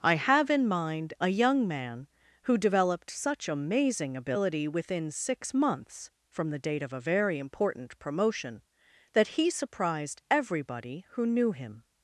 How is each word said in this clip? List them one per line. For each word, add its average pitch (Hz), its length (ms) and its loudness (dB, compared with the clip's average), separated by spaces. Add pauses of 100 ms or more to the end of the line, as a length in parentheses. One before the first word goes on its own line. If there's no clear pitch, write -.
I 165 120 4
have 269 340 4
in 277 180 4
mind 160 540 -2
a 180 80 2
young 240 380 4
man 127 400 -6 (360)
who - 140 4
developed 185 540 2
such - 360 -4
amazing 160 680 0
ability 160 500 0
within 165 440 -4
six - 420 -6
months 254 560 0 (180)
from 160 220 -4
the 151 80 -4
date 151 240 -2
of 139 100 -6
a 135 80 -8
very 175 380 0
important 139 640 -4
promotion, 147 640 -2 (480)
that - 240 4
he 320 140 4
surprised 165 800 -4
everybody 143 800 -2
who 233 160 -2
knew 233 260 2
him. 117 320 -10 (200)